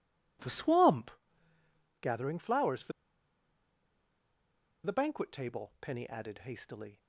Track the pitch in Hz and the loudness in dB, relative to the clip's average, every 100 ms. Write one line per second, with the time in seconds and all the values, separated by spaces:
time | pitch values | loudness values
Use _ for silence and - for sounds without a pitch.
0 | _ _ _ _ 127 - - 339 359 135 | _ _ _ _ -8 -2 4 8 8 6
1 | - - _ _ _ _ _ _ _ _ | -6 -20 _ _ _ _ _ _ _ _
2 | - 113 135 170 - 269 226 127 - - | -2 -2 -2 -6 -2 0 2 -2 -8 -14
3 | _ _ _ _ _ _ _ _ _ _ | _ _ _ _ _ _ _ _ _ _
4 | _ _ _ _ _ _ _ _ 143 262 | _ _ _ _ _ _ _ _ -2 0
5 | 302 - - - 123 117 107 _ - 120 | 0 -2 -6 -4 -6 -6 -10 _ -6 -6
6 | 120 113 110 104 127 117 - 117 104 104 | -6 -8 -10 -10 -10 -12 -10 -12 -12 -16